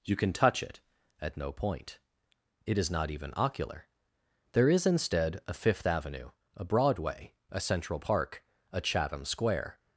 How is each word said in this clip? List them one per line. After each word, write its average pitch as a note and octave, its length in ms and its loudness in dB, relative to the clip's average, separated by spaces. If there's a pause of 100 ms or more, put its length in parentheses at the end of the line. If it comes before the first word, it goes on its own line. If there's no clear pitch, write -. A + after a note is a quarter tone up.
You G2+ 120 2
can G2 180 2
touch - 300 4
it - 160 -14 (400)
at D2+ 180 -6
no C#2+ 140 -4
point. - 480 -6 (640)
It G#2 120 0
is F2+ 140 0
not D#2 200 -2
even D2 240 -8
ocular. - 520 -4 (640)
There B2 180 6
is F3 160 4
instead F2 640 2
a - 60 -6
Fifth - 340 2
Avenue, C#2+ 420 -2 (260)
a F#2 100 -8
Broadway, G#2+ 680 0 (180)
a F#2 100 -4
Central E2+ 380 -2
Park, - 440 -2 (280)
a F#2 100 -2
Chatham D2 440 -2
Square. - 540 -2 (180)